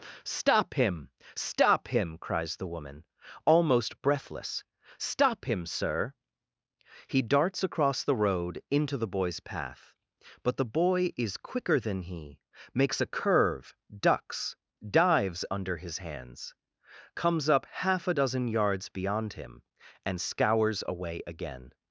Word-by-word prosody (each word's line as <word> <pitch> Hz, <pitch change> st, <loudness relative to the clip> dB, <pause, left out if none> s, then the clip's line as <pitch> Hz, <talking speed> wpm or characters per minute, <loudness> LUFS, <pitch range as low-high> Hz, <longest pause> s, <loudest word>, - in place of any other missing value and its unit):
"Stop -, -, +3 dB
him, 80 Hz, -6 st, 0 dB, 0.3 s
stop -, -, +3 dB
him!" 80 Hz, -1 st, 0 dB
cries 80 Hz, -1 st, -3 dB
the 95 Hz, -, -6 dB
woman, 75 Hz, -3 st, -10 dB, 0.4 s
almost 155 Hz, -8 st, +4 dB
breathless. 140 Hz, 0 st, -2 dB, 0.3 s
"Stop 260 Hz, -6 st, +2 dB
him, 100 Hz, -9 st, -1 dB
sir!" 85 Hz, -, -2 dB, 0.9 s
He 135 Hz, -, +3 dB
darts 145 Hz, -, +2 dB
across 140 Hz, -7 st, +1 dB
the 140 Hz, -, +2 dB
road 95 Hz, -5 st, 0 dB
into 145 Hz, -1 st, +1 dB
the 115 Hz, -2 st, -2 dB
boy's 95 Hz, -3 st, -2 dB
path, -, -, -9 dB, 0.5 s
but 125 Hz, -, 0 dB
the 125 Hz, -5 st, -2 dB
boy 180 Hz, +2 st, +3 dB
is 115 Hz, -5 st, -2 dB
quicker 175 Hz, -, 0 dB
than 100 Hz, -5 st, -4 dB
he, 85 Hz, -5 st, -11 dB, 0.3 s
makes 135 Hz, +2 st, +2 dB
a -, -, +2 dB
curve, -, -, +2 dB, 0.2 s
ducks, -, -, +1 dB, 0.3 s
dives 105 Hz, -, +4 dB
under 95 Hz, -3 st, -3 dB
his 85 Hz, -1 st, -7 dB
hands, 60 Hz, -1 st, -10 dB, 0.6 s
comes 165 Hz, -3 st, +1 dB
up 135 Hz, -3 st, +4 dB
half 185 Hz, -2 st, -1 dB
a 180 Hz, -, +3 dB
dozen 130 Hz, -5 st, +1 dB
yards 105 Hz, -4 st, 0 dB
beyond 100 Hz, +2 st, -3 dB
him, -, -, -13 dB, 0.4 s
and 95 Hz, -2 st, -2 dB
scours 110 Hz, 0 st, +2 dB
away 85 Hz, -2 st, -5 dB
again. 70 Hz, -7 st, -9 dB
110 Hz, 130 wpm, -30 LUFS, 90-145 Hz, 0.9 s, almost